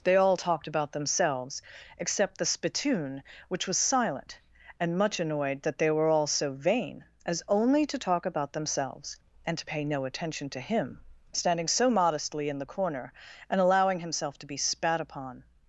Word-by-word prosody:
They 180 Hz, +1 st, +5 dB
all 190 Hz, -1 st, +6 dB
talked 170 Hz, -3 st, -1 dB
about 155 Hz, -3 st, -2 dB
themselves 145 Hz, -3 st, 0 dB, 0.4 s
except -, -, 0 dB
the -, -, 0 dB
spittoon, 145 Hz, -, 0 dB, 0.3 s
which 185 Hz, 0 st, -3 dB
was 185 Hz, -3 st, +2 dB
silent 250 Hz, -, +1 dB, 0.4 s
and 170 Hz, 0 st, -1 dB
much 205 Hz, 0 st, +2 dB
annoyed 145 Hz, -4 st, -2 dB
that 155 Hz, 0 st, -3 dB
they 160 Hz, -1 st, +3 dB
were 155 Hz, +1 st, +3 dB
all 155 Hz, -1 st, +4 dB
so 145 Hz, -1 st, +1 dB
vain 180 Hz, -, -1 dB, 0.2 s
as 170 Hz, -1 st, -2 dB
only 250 Hz, +9 st, +4 dB
to 280 Hz, 0 st, -4 dB
talk 180 Hz, -6 st, 0 dB
about 155 Hz, -6 st, -3 dB
themselves, 145 Hz, -3 st, -4 dB, 0.3 s
and 165 Hz, -1 st, -3 dB
to -, -, -7 dB
pay 150 Hz, -1 st, -4 dB
no 145 Hz, -2 st, -2 dB
attention 145 Hz, 0 st, -6 dB
to 130 Hz, -, -7 dB
him, 220 Hz, -, -3 dB, 0.3 s
standing 170 Hz, -3 st, +1 dB
so 245 Hz, +9 st, +5 dB
modestly 155 Hz, -, +1 dB
in 140 Hz, -1 st, -5 dB
the 140 Hz, -, -6 dB
corner 160 Hz, -7 st, -4 dB, 0.4 s
and 190 Hz, -, +2 dB
allowing 190 Hz, 0 st, +4 dB
himself 155 Hz, -3 st, -4 dB
to 145 Hz, -, -15 dB
be 145 Hz, -1 st, -9 dB
spat 165 Hz, +4 st, +1 dB
upon. 140 Hz, -, -11 dB
160 Hz, 175 wpm, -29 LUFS, 145-185 Hz, 0.4 s, all